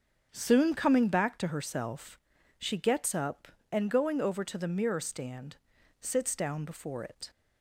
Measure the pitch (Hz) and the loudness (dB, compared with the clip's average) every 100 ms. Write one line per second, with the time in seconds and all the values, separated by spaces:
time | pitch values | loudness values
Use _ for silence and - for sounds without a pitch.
0 | _ _ _ - - 240 320 311 302 262 | _ _ _ -12 6 6 6 2 4 6
1 | 220 180 214 - 170 151 - 135 117 131 | 6 2 0 -2 -4 -4 -6 -4 -4 -8
2 | - - _ _ _ _ - 190 226 277 | -14 -20 _ _ _ _ -6 0 2 2
3 | - 180 143 - - _ _ 214 208 247 | 0 -2 -2 -4 -16 _ _ -2 2 2
4 | 311 294 196 190 190 190 175 180 226 170 | 2 0 0 -2 -6 -4 -2 0 0 -2
5 | - - 127 127 139 - _ _ _ _ | -4 -8 -10 -10 -14 -16 _ _ _ _
6 | - 254 254 - 151 151 151 - 156 127 | -2 -2 -2 -2 -2 -2 -6 -8 -8 -8
7 | 113 - - _ _ _ | -8 -12 -18 _ _ _